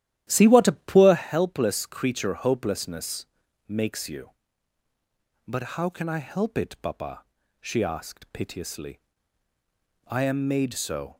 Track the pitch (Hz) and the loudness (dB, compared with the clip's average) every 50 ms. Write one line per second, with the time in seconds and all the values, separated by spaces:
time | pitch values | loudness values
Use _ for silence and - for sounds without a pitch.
0 | _ _ _ _ _ - - - 202 226 247 247 - 202 151 - _ - - 190 | _ _ _ _ _ -4 6 6 8 10 10 8 8 6 0 0 _ 4 8 8
1 | 190 190 175 - - - - 160 185 180 _ - 123 104 - - - - - - | 10 10 8 4 0 -4 -2 -2 -2 -2 _ 0 0 0 0 -4 -8 -10 -8 -4
2 | - 131 120 - - 101 90 - - 127 131 123 - 107 95 - - - 85 85 | -4 -4 -2 -2 -4 -4 -6 -2 0 -2 -2 0 -2 -4 -4 -4 -6 -10 -10 -10
3 | - - - - - _ _ _ _ _ _ _ _ - 104 110 110 107 - - | -10 -10 -10 -12 -14 _ _ _ _ _ _ _ _ -8 -4 -4 -4 -4 -4 -10
4 | - - 76 67 62 - _ _ _ _ _ _ _ _ _ _ _ _ _ _ | -10 -10 -12 -12 -14 -16 _ _ _ _ _ _ _ _ _ _ _ _ _ _
5 | _ _ _ _ _ _ _ _ _ - 120 127 127 - - - 170 180 - - | _ _ _ _ _ _ _ _ _ -8 -8 -6 -6 -8 -6 -4 -6 -6 -4 -6
6 | 165 165 160 160 135 - - 185 208 226 _ - 90 - - _ - 85 - _ | -6 -6 -6 -6 -8 -6 -4 -4 -4 -2 _ -4 -4 -4 -10 _ -8 -8 -8 _
7 | 73 71 65 - _ _ _ _ _ _ _ _ - - - 120 101 85 80 76 | -10 -12 -12 -14 _ _ _ _ _ _ _ _ -16 -4 -2 -2 -2 -2 -4 -8
8 | - - - - - _ - - 95 - - 95 82 - - - 76 71 67 _ | -12 -16 -20 -20 -20 _ -10 -10 -10 -10 -10 -12 -12 -12 -12 -12 -14 -14 -16 _
9 | _ _ _ _ _ _ _ _ _ _ _ _ _ _ _ _ _ _ _ _ | _ _ _ _ _ _ _ _ _ _ _ _ _ _ _ _ _ _ _ _
10 | _ - 117 127 135 135 135 139 139 139 139 139 135 131 - - - - 82 73 | _ -6 -4 -2 -2 0 0 -2 -2 0 0 0 -2 -2 -4 -8 -6 -6 -6 -8
11 | 71 69 - | -8 -10 -14